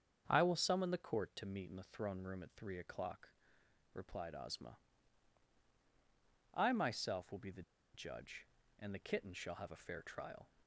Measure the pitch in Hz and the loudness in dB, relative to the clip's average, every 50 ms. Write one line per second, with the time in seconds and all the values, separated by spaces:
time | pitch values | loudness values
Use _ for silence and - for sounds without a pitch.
0 | _ _ _ _ _ - - 147 175 180 175 - - - 180 190 190 180 180 175 | _ _ _ _ _ 6 8 8 8 8 6 4 4 4 4 4 4 2 0 -2
1 | - - - 110 92 - _ - - 98 98 98 92 - 90 95 92 - - - | 0 0 2 2 2 0 _ -6 -4 -2 -2 -4 -4 -4 -6 -8 -8 -10 -4 -2
2 | 110 101 95 92 92 92 95 92 85 - - - 113 101 92 87 85 - - - | 0 0 0 0 -2 -4 -4 -4 -6 -8 -10 -8 -6 -4 -4 -4 -6 -6 -4 -2
3 | 92 90 85 - - - _ _ - - - - - _ - _ _ - - - | -2 -2 -4 -8 -14 -20 _ _ -20 -20 -20 -20 -20 _ -20 _ _ -10 -8 -8
4 | 90 - - 98 85 85 76 69 62 - - - - 57 - - _ _ _ _ | -8 -4 -4 -4 -4 -2 -4 -6 -4 -4 -6 -6 -6 -12 -12 -14 _ _ _ _
5 | _ _ _ _ _ - _ - - _ _ - _ - _ _ _ _ _ - | _ _ _ _ _ -20 _ -20 -20 _ _ -20 _ -20 _ _ _ _ _ -20
6 | _ - _ _ _ - _ _ _ - - - 190 240 254 220 160 123 107 - | _ -20 _ _ _ -20 _ _ _ -4 2 4 6 6 6 6 4 4 4 2
7 | - 117 101 92 - - 101 95 - 95 90 92 85 _ _ _ _ _ - - | 0 2 0 0 -2 -4 -8 -6 -6 -6 -6 -8 -10 _ _ _ _ _ -14 -8
8 | - 76 62 57 69 - - - - _ _ - _ - _ - 110 104 98 92 | -6 -6 -6 -6 -8 -10 -12 -12 -14 _ _ -20 _ -20 _ -8 -6 -4 -4 -6
9 | - - - - - 98 90 - - 90 87 - 101 - 82 - - - 87 82 | 0 0 0 0 0 -4 -8 -4 -4 -4 -4 -4 -6 -8 -8 -10 -8 -6 -6 -6
10 | - - - - - - - - - - _ - - | -6 -6 -6 -6 -6 -6 -8 -12 -14 -18 _ -20 -20